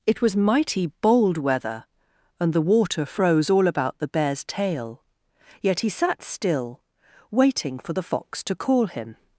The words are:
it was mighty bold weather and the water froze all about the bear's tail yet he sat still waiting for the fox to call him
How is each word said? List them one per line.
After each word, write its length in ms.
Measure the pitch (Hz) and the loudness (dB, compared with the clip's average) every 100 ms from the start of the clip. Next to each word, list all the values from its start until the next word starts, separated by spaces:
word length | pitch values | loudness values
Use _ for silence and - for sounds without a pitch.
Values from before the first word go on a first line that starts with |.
| - | -2
it 140 | 214 | 0
was 140 | 233 | 2
mighty 520 | 196 202 262 311 190 170 | 2 2 2 0 -2 -4
bold 500 | _ 214 247 202 160 | _ 4 4 4 2
weather 480 | 139 131 110 113 - _ _ _ _ _ | 0 0 -2 -8 -12 _ _ _ _ _
and 140 | 170 | 0
the 80 | 160 | 2
water 440 | 160 220 202 - | 2 2 2 -2
froze 440 | 143 - 180 160 156 | -4 0 2 2 4
all 180 | 190 190 | 4 4
about 320 | 160 131 - | 2 -4 -4
the 80 | 147 | -4
bear's 360 | 160 147 139 | -2 -2 -4
tail 600 | - - 196 151 117 120 _ _ _ _ _ - | -8 -4 -4 -4 -6 -12 _ _ _ _ _ -4
yet 200 | 196 180 | -2 0
he 100 | 226 | -4
sat 320 | - 294 - | -2 -2 -2
still 600 | - - 190 147 120 123 _ _ _ - _ | -10 -4 -2 -2 -4 -12 _ _ _ -20 _
waiting 480 | 220 269 - 143 127 | 2 2 2 -6 -8
for 140 | - | -6
the 100 | 165 | -6
fox 400 | 175 147 - - | -4 -6 -6 -12
to 120 | - 180 | -8 -4
call 300 | - 262 214 | 0 0 0
him 300 | - 113 110 _ | -4 -12 -14 _